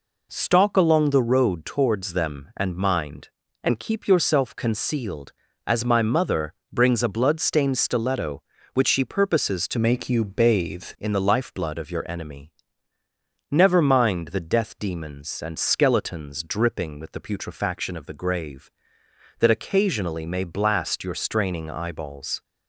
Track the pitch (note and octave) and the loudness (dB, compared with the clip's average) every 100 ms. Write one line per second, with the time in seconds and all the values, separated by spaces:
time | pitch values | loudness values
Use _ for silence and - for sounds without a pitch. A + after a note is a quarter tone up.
0 | _ _ _ - - F3+ G3+ G3 E3+ D#3 | _ _ _ -10 2 4 6 4 6 4
1 | D3 C3+ A#2 C3 A#2+ F2 - - C3 G#2 | 6 4 4 4 4 0 -4 0 2 0
2 | F#2+ F2 D#2+ C#2+ C#2 - F#2+ F2 G2 F2 | -2 -2 -2 -4 -12 -4 -4 0 0 0
3 | D2 D2 - _ _ _ - A#2+ - A3 | -2 -12 -18 _ _ _ -2 -2 -2 -4
4 | - F3+ - D3 C3 - A#2 A2 - D3 | 2 2 4 0 0 -2 -2 -2 -4 -4
5 | A2+ D2+ C#2 _ _ _ - A#2 A#2 A#2 | -4 -6 -10 _ _ _ -4 -2 2 2
6 | A2 D3 D#3+ E2 D2+ _ _ - B2+ A#2 | 4 0 0 -2 -2 _ _ 2 2 4
7 | A#2 G#2 C3 D#3+ - D#3 C#3 C3 - A#2+ | 0 2 0 0 0 2 2 0 -2 -2
8 | A#2 C3 D#2+ C#2+ _ _ _ C3 C3+ - | -2 -2 -4 -6 _ _ _ 0 2 0
9 | B2+ - G3 D#3+ - F#2 - B2 A2+ B2 | -2 0 2 2 0 -4 -2 0 0 0
10 | - A#2+ G#2 F#2+ A#2 G#2+ E2+ F2+ - - | 0 -2 0 2 4 4 0 -8 -12 -8
11 | G#2+ G#2 G2 A#2 - - E2 D2+ D2+ E2+ | -2 0 2 0 -2 -4 -4 -4 -4 -6
12 | - E2+ D#2 C#2+ D2 _ _ _ _ _ | -4 -8 -8 -12 -16 _ _ _ _ _
13 | _ _ _ _ _ D3 F#3+ F3+ C#3+ C3 | _ _ _ _ _ 4 6 6 6 4
14 | A#2 F2+ D#2+ G2 E2 A2+ G#2+ - G#2 E2+ | 4 0 -2 -4 0 0 0 -4 -4 -4
15 | D#2 C#2+ C#2+ - E2 E2 - - C#3 A#2 | -6 -10 -12 -8 -8 -4 -4 2 4 2
16 | - E2+ D2 D2 - G2+ A#2 - E2 D2 | 0 -8 -8 -10 -8 0 0 0 -6 -6
17 | D2+ - - G2+ - - G2 F2+ - E2+ | -10 -12 -6 -6 -6 -6 -6 -4 -8 -8
18 | D#2 D2+ F2+ F2+ D#2 C2+ _ _ _ _ | -10 -6 -2 -2 -4 -12 _ _ _ _
19 | _ _ _ _ A#2 A2 - F#3+ G#3 A#2+ | _ _ _ _ 2 2 2 2 2 0
20 | F2+ D#2+ D#2+ F#2 F#2 F#2 G#2+ G2+ D#2+ - | -2 -2 -4 -4 -4 0 0 0 -2 -6
21 | F#2 F2 - A2 G2 E2+ D#2+ C#2 E2+ D#2+ | -6 -6 -2 -2 0 -2 -6 -6 -6 -6
22 | D2 C#2 - - _ _ | -10 -10 -10 -10 _ _